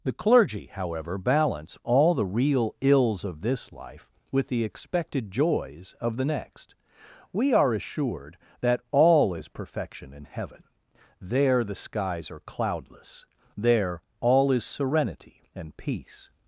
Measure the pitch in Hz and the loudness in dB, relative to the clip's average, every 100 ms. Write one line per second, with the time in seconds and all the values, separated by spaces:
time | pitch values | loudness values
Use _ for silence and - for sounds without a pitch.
0 | 135 - 208 247 170 101 67 - 92 80 | -4 -2 4 4 4 -4 -10 -6 -4 -4
1 | 78 95 104 147 151 78 80 - - 127 | -4 -4 0 2 2 -2 -8 -12 2 4
2 | 160 156 95 107 143 135 113 - 135 139 | 4 2 0 2 2 2 0 0 4 4
3 | 120 98 101 78 104 131 - 65 64 - | 4 0 -6 -4 -4 -4 -6 -14 -14 -16
4 | _ _ _ 135 131 120 110 - - 175 | _ _ _ -2 0 -2 -2 -6 -4 -4
5 | - 139 107 95 165 120 69 76 92 - | -2 -4 -4 0 2 0 -4 -12 -16 -6
6 | 120 113 135 151 - - - _ _ _ | -4 -2 -2 -2 -8 -20 -20 _ _ _
7 | - - - 185 277 226 139 110 - - | -20 -20 -6 -2 2 4 4 2 -4 -4
8 | 135 80 71 - _ _ 123 123 _ 139 | -2 -4 -10 -18 _ _ 0 0 _ 4
9 | 165 160 110 85 78 - 98 - 90 - | 6 6 4 -2 -8 -10 -8 -6 -8 -10
10 | 67 71 71 - 92 - _ _ _ _ | -14 -14 -10 -8 -8 -12 _ _ _ _
11 | _ _ 90 127 139 127 107 98 - 107 | _ _ -4 0 2 2 0 -6 -6 -4
12 | 95 87 82 80 - - 110 85 71 - | -2 -4 -8 -12 -12 -4 -2 -2 -8 -20
13 | - - - _ _ - 117 117 92 85 | -20 -20 -20 _ _ -2 2 4 2 -4
14 | _ _ 120 135 139 127 - - 135 156 | _ _ 2 4 4 0 -2 -4 0 0
15 | 123 76 - _ _ - 80 - - 104 | 0 -6 -16 _ _ -12 -10 -8 -6 -6
16 | - - - _ | -8 -20 -20 _